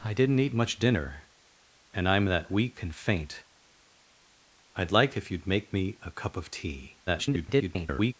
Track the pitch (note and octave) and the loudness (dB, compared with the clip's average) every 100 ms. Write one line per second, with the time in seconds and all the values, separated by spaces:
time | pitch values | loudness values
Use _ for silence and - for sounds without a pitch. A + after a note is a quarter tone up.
0 | A2 G#2+ C3+ C3+ C3+ A#2 A#2 - A#2+ G#2 | -2 2 4 4 2 2 0 2 2 2
1 | C#2+ D2 - _ _ _ _ _ _ - | -2 -10 -18 _ _ _ _ _ _ 0
2 | F2+ G2 G2 F2 E2 F#2+ B2 - E2+ - | 4 4 4 2 2 0 0 -4 -10 -4
3 | - F#2 D2 - - _ _ _ _ _ | 0 0 -2 -12 -18 _ _ _ _ _
4 | _ _ _ _ _ _ _ - E2+ G#2 | _ _ _ _ _ _ _ -6 2 4
5 | C3 - - F2+ F2+ G2+ - G2 F#2+ - | 4 0 -6 -8 0 -2 0 -4 -4 -6
6 | E2+ - G2 F#2+ F2+ - F2+ C#2 - - | -14 -8 -8 -8 -10 -8 -8 -10 -14 -10
7 | - E2 - A#2+ D#2+ C#3 F#2+ F2+ E2 C#2 | -4 -2 0 -2 2 0 0 -4 -4 0
8 | A#2 | 0